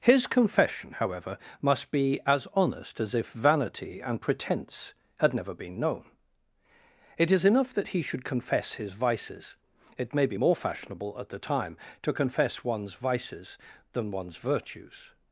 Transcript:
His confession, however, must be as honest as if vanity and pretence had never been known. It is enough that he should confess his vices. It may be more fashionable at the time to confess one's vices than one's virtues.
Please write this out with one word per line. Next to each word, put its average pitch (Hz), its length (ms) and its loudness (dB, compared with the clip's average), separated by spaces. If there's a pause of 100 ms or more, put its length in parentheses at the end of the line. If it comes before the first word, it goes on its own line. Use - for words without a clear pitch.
His 254 240 6
confession, - 680 2
however, 92 440 -4 (240)
must 139 300 2
be 135 340 2
as 139 300 2
honest - 440 0
as 107 140 -2
if 117 180 -2
vanity 117 680 0
and 120 180 -4
pretence - 760 -4 (240)
had 139 160 4
never 92 180 -4
been 90 260 -10
known. 139 300 -2 (1080)
It 165 120 4
is 180 140 4
enough 247 300 6
that 196 140 -2
he 180 120 0
should - 240 -6
confess 123 480 -2
his 101 200 -6
vices. 110 640 -4 (420)
It 123 160 -4
may 143 100 4
be 104 140 -4
more 156 180 4
fashionable 98 640 -6
at - 120 -10
the 98 80 -8
time 110 380 -4 (260)
to 147 100 -2
confess 135 520 0
one's 104 300 -4
vices 123 640 -6 (360)
than 107 180 -4
one's 92 260 -8
virtues. - 760 -6 (180)